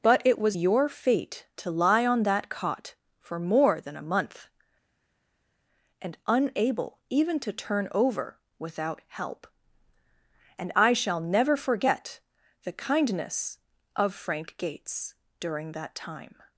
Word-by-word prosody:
But 235 +3 +7
it 255 -2 +6
was 215 -4 +1
your 200 +11 +3
fate 255 -4 -1
to 180 - -5
lie 185 +8 +5
on 245 -2 +3
that 200 0 +1
cot - - -5 0.3
for 170 0 -8
more 235 +11 +5
than - - -12
a - - -10
month, - - -3 1.5
and 180 -4 -9
unable 250 0 +1
even 310 +3 +2
to 215 -6 -4
turn 205 -1 -3
over 235 +2 0 0.2
without 160 -1 -6
help. - - -9 1.1
And 180 - -6
I 220 +3 +8
shall 235 -8 +1
never 220 - +3
forget 265 -2 0 0.4
the - - -6
kindness 275 - -1 0.4
of 200 -1 +1
Frank 155 -3 -6
Gates - - -6 0.3
during 155 -2 -5
that 155 0 -9
time. - - -11
215 Hz, 130 wpm, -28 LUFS, 175-255 Hz, 1.5 s, I